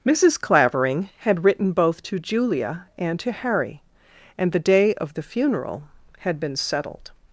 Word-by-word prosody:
Missus 310 +5 +4
Clavering 130 +9 +3
had 205 -7 0
written 195 -1 +3
both 165 -1 +1
to 190 -3 -6
Julia 220 -4 -2
and 170 -1 -3
to 245 +4 -4
Harry, 200 - -3 0.6
and 180 -2 -1
the 175 -3 -1
day 195 +2 +5
of 155 -1 -8
the 160 - -6
funeral 235 - -3 0.4
had 175 -5 -3
been 150 -3 -5
settled. - - -4
185 Hz, 155 wpm, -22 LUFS, 160-215 Hz, 0.6 s, day